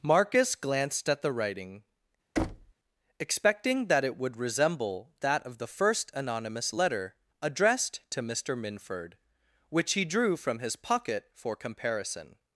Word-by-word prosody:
Marcus 205 - +6
glanced 140 +1 -1
at 145 -1 +2
the 150 - +1
writing, 100 -4 -5 1.3
expecting 225 +4 +2
that 140 -6 +5
it 130 -3 -2
would 130 -2 -4
resemble 125 - 0
that 140 +2 +2
of 125 -2 -13
the 120 - -6
first 210 - +2
anonymous 115 -3 -3
letter 175 - 0 0.3
addressed 205 - +3
to 130 - -3
Mister 115 +1 -2
Minford, 100 -6 -8 0.5
which 170 +2 +3
he 195 -1 +3
drew 200 +1 +2
from 120 -7 -3
his 120 - -3
pocket 245 - -2
for - - -5
comparison. - - -5
140 Hz, 135 wpm, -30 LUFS, -, 1.3 s, Marcus